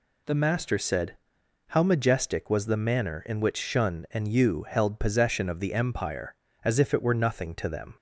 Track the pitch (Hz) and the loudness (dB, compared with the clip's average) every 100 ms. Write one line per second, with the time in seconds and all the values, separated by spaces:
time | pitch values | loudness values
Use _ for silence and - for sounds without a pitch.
0 | _ _ - 147 151 170 - 101 - 92 | _ _ -2 0 2 0 -2 -2 0 -2
1 | 85 - _ _ _ _ _ 156 185 165 | -2 -8 _ _ _ _ _ 2 4 4
2 | 123 131 - 82 - 104 107 110 110 123 | 4 2 0 -4 0 -2 0 -2 0 0
3 | 98 78 - 107 107 - - - 107 82 | -2 -6 -6 0 0 -2 -2 0 0 -2
4 | 73 113 107 117 123 78 - 113 104 107 | -6 -4 0 4 4 2 -2 0 0 0
5 | 110 107 117 - 92 85 98 107 123 113 | 0 2 0 0 -4 -2 -2 -2 -2 -2
6 | 87 69 - _ _ _ - 117 139 - | -6 -6 -12 _ _ _ 0 2 2 2
7 | 120 117 113 - 85 - 90 76 - - | 2 2 0 -2 -10 -6 -6 -6 -10 -16